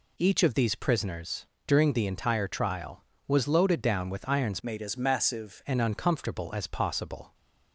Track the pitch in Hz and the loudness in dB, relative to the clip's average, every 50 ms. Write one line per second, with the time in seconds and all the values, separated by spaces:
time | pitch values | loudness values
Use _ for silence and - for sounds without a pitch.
0 | _ _ _ _ 165 196 190 - 190 151 113 143 123 110 - - - - 123 107 | _ _ _ _ 2 2 4 4 2 4 4 2 0 0 0 -2 0 0 2 2
1 | - 95 85 82 82 - - - - _ _ _ _ - 143 143 156 151 123 123 | 0 -4 -6 -6 -8 -10 -10 -12 -12 _ _ _ _ 4 4 6 6 4 4 2
2 | 104 98 95 - - 120 117 110 101 95 - - 120 98 92 90 80 - - - | 0 0 -2 -2 0 0 0 0 0 -2 -2 -2 -2 -2 -2 -4 -8 -12 -14 -16
3 | _ _ _ _ _ - 139 143 123 143 151 165 185 185 175 127 107 117 104 92 | _ _ _ _ _ 0 0 0 2 2 2 4 4 4 2 2 2 0 0 0
4 | 92 95 95 98 - 131 139 143 131 110 95 - - 120 110 104 104 104 - 127 | -2 -2 -4 -6 -2 -2 0 0 0 0 -2 -4 -6 -6 -6 -6 -6 -6 -4 -2
5 | 123 135 135 117 - - 120 113 110 101 - - _ - 131 123 117 113 104 - | 0 0 2 2 0 0 0 -2 -8 -10 -14 -14 _ -2 0 2 2 0 0 0
6 | - 175 165 - - 113 - - 87 85 - 104 - - - - 107 87 - - | 2 0 0 2 -2 -6 -4 -4 -6 -4 -4 -6 -4 -6 -2 -2 -2 -2 0 -4
7 | 98 80 - - - - _ _ _ _ _ _ _ _ | -6 -8 -8 -12 -12 -18 _ _ _ _ _ _ _ _